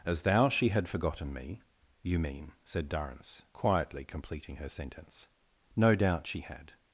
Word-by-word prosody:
"As 85 -3 0
thou 110 +8 +7
she 120 -2 +5
had 100 -5 +1
forgotten 80 -3 -3
me, 65 0 -10 0.4
you 90 0 0
mean," 75 -2 -4
said 70 - -4
Durrance, 75 -4 -6
quietly 70 -1 +1
completing 80 +2 -10
her - - -9
sentence. - - -8 0.5
"No 110 -1 +8
doubt 95 -5 +2
she - - -3
had." - - -14
80 Hz, 155 wpm, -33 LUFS, 75-100 Hz, 0.5 s, No